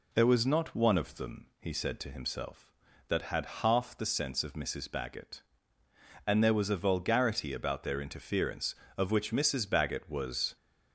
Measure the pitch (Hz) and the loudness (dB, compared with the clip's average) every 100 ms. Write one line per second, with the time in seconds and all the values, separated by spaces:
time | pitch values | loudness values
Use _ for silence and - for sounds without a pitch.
0 | _ - 120 123 120 156 156 - 113 92 | _ 2 6 6 4 2 0 2 4 4
1 | 73 - 62 57 - _ 82 73 71 60 | 0 -6 -8 -8 -18 _ -6 -4 -4 -4
2 | 71 67 65 - 58 - _ _ _ - | -10 -8 -8 -8 -8 -12 _ _ _ -20
3 | _ 82 - 85 78 - 113 120 - - | _ -4 0 -4 -4 0 2 2 0 -8
4 | 110 - 69 - 76 73 71 69 - 69 | -6 -4 -4 -4 -6 -6 -6 -8 -6 -6
5 | 60 - - - _ _ _ _ _ _ | -6 -10 -16 -20 _ _ _ _ _ _
6 | - - - 107 110 110 101 98 98 92 | -20 -8 0 4 6 4 2 2 2 2
7 | 90 117 123 - 71 64 71 69 73 69 | 2 2 2 -2 -4 -4 -2 -2 -2 -4
8 | 71 - - 98 73 50 - - - - | -4 -10 -2 0 0 -2 -8 -8 -14 -4
9 | 95 107 - 120 151 131 98 87 76 67 | 0 0 0 0 0 -2 0 2 2 -2
10 | - 73 65 62 - - _ _ _ | -4 -6 -4 -4 -6 -8 _ _ _